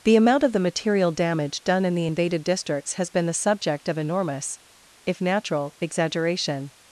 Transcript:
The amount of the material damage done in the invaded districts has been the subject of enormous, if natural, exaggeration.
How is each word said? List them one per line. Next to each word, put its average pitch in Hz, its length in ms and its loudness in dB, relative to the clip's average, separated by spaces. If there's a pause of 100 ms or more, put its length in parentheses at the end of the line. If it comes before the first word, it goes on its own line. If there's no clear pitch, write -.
The 220 120 6
amount 240 260 6
of 277 100 4
the 214 80 2
material 185 520 2
damage 160 520 -2
done 190 220 2
in 180 80 0
the 170 140 0
invaded 170 400 -2
districts 165 480 -4
has 180 160 -4
been 175 160 0
the 170 80 -2
subject 180 560 -2
of 156 80 -2
enormous, 156 600 -4 (480)
if 180 160 -4
natural, 175 580 -2
exaggeration. 160 920 -2 (200)